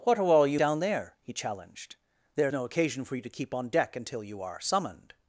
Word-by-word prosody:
"What 240 -1 +5
are 195 - +1
all 155 -5 +8
you 145 +1 +1
down 150 0 +3
there?" 200 +3 -2
he - - -13
challenged. - - -8 0.4
"There 150 -1 +3
no 135 -3 -2
occasion 135 -2 0
for 130 - -6
you 125 - -5
to 120 - -13
keep 140 - -7
on 125 -1 -3
deck 120 - +1
until 115 -2 -7
you 105 -1 -12
are 95 - -8
summoned." - - -1
140 Hz, 240 wpm, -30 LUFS, 125-155 Hz, 0.4 s, all